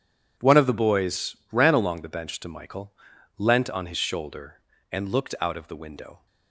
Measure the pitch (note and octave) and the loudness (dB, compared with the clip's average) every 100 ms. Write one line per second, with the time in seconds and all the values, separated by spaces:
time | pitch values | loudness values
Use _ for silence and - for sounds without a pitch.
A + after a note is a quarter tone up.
0 | _ _ _ _ B2+ D3 C3 G#2+ A2 G2+ | _ _ _ _ 6 6 6 2 4 4
1 | F#2 - - - _ A2+ D3+ C#3+ F#2+ E2+ | 0 -4 -10 -12 _ 4 4 4 0 -4
2 | D#2 E2+ E2 - E2+ D#2 D2 G2 G#2 _ | -8 -10 -10 -10 -12 -12 -12 -12 -12 _
3 | - - _ - G#2 B2 B2+ F#2+ F2 E2 | -20 -20 _ -2 2 2 0 -6 -6 -6
4 | - F2 D2+ D2 D2 _ _ _ _ F#2 | -4 -6 -8 -12 -16 _ _ _ _ -6
5 | G2 A#2+ C3+ - F2 E2 D#2+ D#2 D#2 D2 | -2 -4 -4 -4 -4 -4 -10 -14 -12 -14
6 | - - _ _ _ | -18 -20 _ _ _